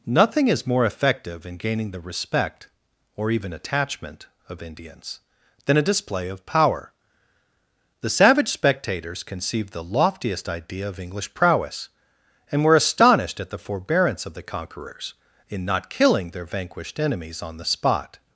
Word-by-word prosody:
Nothing 220 - +4
is 230 - +1
more 125 -1 +2
effective 110 - -1
in 90 0 -11
gaining 110 +1 -3
the 95 - -10
respect, 90 0 -3 0.5
or 105 +1 -3
even 100 -6 -2
attachment, 135 - -5 0.2
of - - -11
Indians 80 -1 -13 0.4
than 140 +1 +4
a - - +6
display 145 - -1
of 95 0 -11
power. 160 -1 +2 1.1
The - - -3
savage 275 -2 +7
spectators 95 - -1
conceived 100 +3 -4
the 85 -1 -9
loftiest 120 - 0
idea 95 +4 -7
of 95 - -11
English 95 +2 -8
prowess, - - +2 0.6
and 145 +1 +1
were 160 +1 +8
astonished 155 - +5
at - - -7
the - - -9
forbearance 110 - 0
of - - -11
the - - -12
conquerors - - -10 0.3
in 100 -3 -7
not 95 0 -2
killing 250 - +3
their 90 -1 -9
vanquished 85 - -9
enemies 85 - -3
on 80 0 -10
the 85 - -13
spot. - - 0
100 Hz, 150 wpm, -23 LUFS, 90-140 Hz, 1.1 s, were